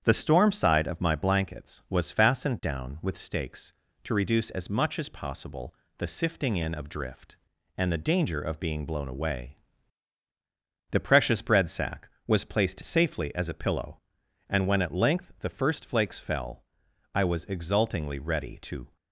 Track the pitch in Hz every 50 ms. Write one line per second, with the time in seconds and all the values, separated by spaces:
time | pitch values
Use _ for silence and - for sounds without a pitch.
0 | _ 117 107 - - - 151 175 208 214 - - - 87 78 78 78 - 85 -
1 | 90 82 80 78 - 95 95 98 98 - - - - - - - _ _ 95 90
2 | 87 - - - 107 117 131 - - 147 123 - - 82 69 67 64 64 71 78
3 | - 95 90 - - - - 82 69 64 - - - - _ _ _ _ _ _
4 | _ - 113 101 98 90 113 113 110 - - 87 - - 101 113 147 - - -
5 | 147 - - - - 69 67 - - 73 73 67 62 - _ _ _ _ _ _
6 | 95 90 - - 170 165 - - 147 127 104 87 82 80 82 76 71 73 - 76
7 | 67 64 65 - - - - _ _ _ _ _ _ _ _ - 92 90 85 80
8 | 78 151 165 185 160 95 80 73 78 78 76 - 87 80 78 76 73 71 80 73
9 | 71 65 64 67 78 80 71 62 60 64 - _ _ _ _ _ _ _ _ _
10 | _ _ _ _ _ _ _ _ _ _ _ _ _ _ _ _ _ _ - 98
11 | - - 135 143 - - 120 - - - 113 98 87 80 - - 76 - - -
12 | - - _ _ _ - 110 101 - _ - 107 98 87 - - - - - 165
13 | 175 - - - 80 73 - 87 87 80 80 _ - 98 85 - - - 73 _
14 | _ _ _ _ _ _ _ _ _ _ 101 98 95 92 101 98 90 - 82 90
15 | 104 131 165 180 - - - _ - 107 - - 131 147 156 - - - - 113
16 | 107 101 - - - - 82 67 62 60 57 - _ _ _ _ _ _ _ _
17 | _ _ - 101 98 90 87 82 - - 98 85 80 82 98 104 113 - - 85
18 | 76 73 71 69 69 80 80 76 - 58 52 - - - - 67 62 - _ _
19 | _ _